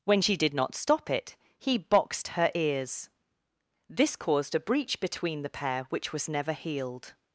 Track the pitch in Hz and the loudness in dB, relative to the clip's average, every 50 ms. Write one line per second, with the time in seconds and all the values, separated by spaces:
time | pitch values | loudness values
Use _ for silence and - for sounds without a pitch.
0 | _ 202 208 202 180 - 196 156 156 151 139 143 131 - - - - - 294 320 | _ 4 4 4 4 2 2 2 2 0 2 0 -2 -2 -2 -6 2 2 2 2
1 | - - 139 104 - - - _ _ _ _ _ - 269 254 220 160 _ 208 196 | 2 -2 -2 -2 -2 -8 -20 _ _ _ _ _ -2 0 0 0 2 _ 6 6
2 | - - - - - - - 180 170 - - 175 160 151 143 135 131 123 - - | 6 4 -8 -10 -8 -6 0 2 2 2 2 2 0 0 0 -2 -4 -6 -8 -14
3 | - - _ _ _ _ _ _ _ _ _ _ _ _ _ _ _ _ 160 175 | -14 -16 _ _ _ _ _ _ _ _ _ _ _ _ _ _ _ _ 2 2
4 | 277 - - - - 175 151 143 147 - - 156 - - 247 294 262 - - - | 2 2 2 -4 0 2 2 2 2 0 -2 -2 0 2 0 0 0 -2 -4 -4
5 | - 175 - - - 170 156 147 143 143 - - 143 135 127 131 131 _ - - | -4 -6 -4 -4 -4 -4 -4 -4 -6 -8 -6 -4 -2 -2 -2 -2 -2 _ -4 -4
6 | - - - 151 - - 151 143 143 156 156 - - 165 151 139 131 127 123 123 | -4 -4 -6 -6 -4 -2 -2 -2 -2 -2 -4 -4 -6 -6 -4 -4 -4 -6 -8 -12
7 | - - - _ _ _ | -16 -18 -20 _ _ _